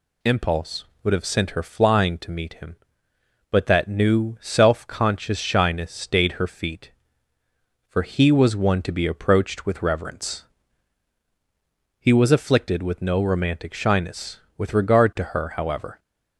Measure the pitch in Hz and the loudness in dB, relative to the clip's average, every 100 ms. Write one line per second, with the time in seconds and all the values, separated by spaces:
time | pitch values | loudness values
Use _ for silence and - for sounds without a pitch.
0 | _ _ 117 123 - 80 - - - _ | _ _ -2 0 0 -2 -4 -14 -18 _
1 | 104 95 - - 98 - - - 110 110 | -2 -2 -2 -2 -2 -6 -10 2 4 4
2 | 92 85 - 85 82 - 82 85 _ _ | 2 -2 -10 -10 -10 -12 -18 -18 _ _
3 | _ _ _ _ _ 101 - 90 98 101 | _ _ _ _ _ -2 2 2 2 0
4 | 107 110 110 113 - - 110 120 - - | 2 2 -2 -10 -4 4 4 4 -6 -2
5 | 110 101 - 101 - 104 87 85 85 - | -2 -2 -6 -6 -2 0 0 -2 -10 -12
6 | - 95 90 - 92 - 85 80 - _ | -2 0 0 -2 -8 -6 -10 -10 -20 _
7 | _ _ _ _ _ _ _ _ _ 95 | _ _ _ _ _ _ _ _ _ -4
8 | 92 - 143 143 127 104 98 92 95 87 | -4 2 4 6 2 2 0 0 -2 -4
9 | 82 80 - 95 95 - - 92 85 80 | -4 -2 2 2 2 -6 -8 -4 -4 -4
10 | 87 90 - - _ _ _ _ _ _ | -8 -12 -12 -12 _ _ _ _ _ _
11 | _ _ _ _ _ _ _ _ _ _ | _ _ _ _ _ _ _ _ _ _
12 | 123 120 120 147 - 127 - 90 90 87 | 2 4 4 2 2 0 0 -4 -4 -4
13 | 90 92 98 92 87 85 85 - 113 98 | -2 0 0 0 -2 -6 -10 -4 0 0
14 | 87 - - - _ - 101 107 98 113 | -2 -12 -16 -18 _ -10 -2 -2 4 4
15 | 113 - 87 - 80 - 80 76 - - | 4 0 -6 -6 -6 -6 -6 -6 -10 -18
16 | _ _ _ | _ _ _